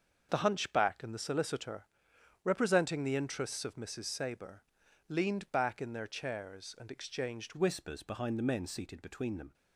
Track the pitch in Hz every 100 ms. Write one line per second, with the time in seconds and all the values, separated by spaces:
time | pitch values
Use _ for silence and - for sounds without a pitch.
0 | _ _ _ - 202 196 - 123 104 -
1 | 113 110 - 143 156 131 - 104 - _
2 | _ _ - _ 185 190 226 185 160 156
3 | 139 139 139 - 127 - 123 120 113 -
4 | 104 - 131 117 92 101 _ _ _ _
5 | _ 156 190 202 - 135 123 - 120 117
6 | 107 - 139 110 95 95 - - 117 135
7 | - - 127 117 107 151 185 - - 73
8 | - 107 120 113 123 120 90 - 90 85
9 | - - 123 95 69 _ _